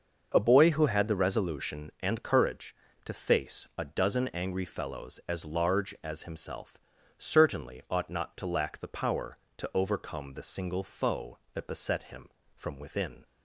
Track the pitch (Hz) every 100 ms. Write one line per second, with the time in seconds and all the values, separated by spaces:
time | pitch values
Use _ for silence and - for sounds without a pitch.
0 | _ _ _ 131 110 131 165 151 147 104
1 | 104 95 95 104 90 71 - 76 76 _
2 | 95 113 - 131 82 - - _ _ _
3 | - - - 98 67 - - - 76 -
4 | 95 117 127 87 95 92 90 - 71 65
5 | 62 - - 87 78 82 85 98 98 -
6 | 78 78 - 80 - 58 - - _ _
7 | _ _ - 156 156 87 62 62 _ 90
8 | 87 87 - - 92 82 76 - - -
9 | 127 80 58 - _ - - 95 95 101
10 | - 76 69 69 - - 92 92 98 -
11 | 123 71 60 - _ - - 82 - 90
12 | - - - _ _ _ - 69 73 104
13 | 82 62 - _